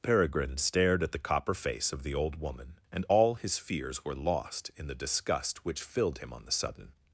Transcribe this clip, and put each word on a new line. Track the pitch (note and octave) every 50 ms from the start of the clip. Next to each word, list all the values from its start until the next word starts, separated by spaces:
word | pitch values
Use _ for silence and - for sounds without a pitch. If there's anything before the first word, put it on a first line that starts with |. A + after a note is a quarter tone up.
Peregrine | - - A#2 G#2 F2+ D#2 D2 D2+ C2+ C2 C2
stared | C2+ - - - F2+ F#2 F2+ F2+ F2+ E2
at | D2
the | - D#2
copper | - - D2+ D2 - - F#2
face | - - C#2+ A#1+ A1+ - - -
of | C2+
the | C2 D2 C#2
old | C#2 D2+ D#2 D2+
woman, | D#2+ D2+ C#2+ B1 B1 B1 C2 - - _ _
and | - F#2+ F#2 -
all | G2 G#2+ A2+ A#2
his | A#2+ A2+ - G2 - -
fears | - - F2 D2 C2+ C2 B1+ - -
were | D2 C#2
lost | C2+ D2 E2+ F2 C2 A#1 - - - - - _
in | - D#2 C#2+
the | C2+
disgust | B1+ C#2+ - - - - - F2 C2 - - - - _
which | E2+ D#2+ -
filled | - - - B2+ A2+ F2 C#2+
him | - - A#1+
on | A#1+ A#1 G#1+
the | -
sudden. | - - - A1+ A#1+ - G1+ G1+ - _ _ _